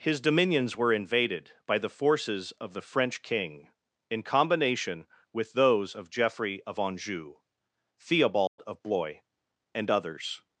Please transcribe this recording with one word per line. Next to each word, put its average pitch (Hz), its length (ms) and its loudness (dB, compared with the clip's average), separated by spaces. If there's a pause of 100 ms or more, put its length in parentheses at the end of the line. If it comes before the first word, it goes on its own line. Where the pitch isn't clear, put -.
His 156 180 0
dominions 151 560 2
were 117 160 2
invaded 107 600 0 (160)
by 107 100 2
the 98 140 -2
forces 127 600 0
of 101 200 -10
the 95 80 -8
French 127 400 -2
king, 82 460 -4 (420)
in 113 140 -4
combination 135 800 0 (260)
with 113 220 -4
those 120 400 4
of 98 160 -12
Geoffrey 110 560 -2
of 104 140 -6
Anjou, 92 560 -4 (640)
Theobald 107 680 2
of 98 160 -12
Blois, 87 400 -4 (540)
and 110 160 -2
others. 95 500 -4 (180)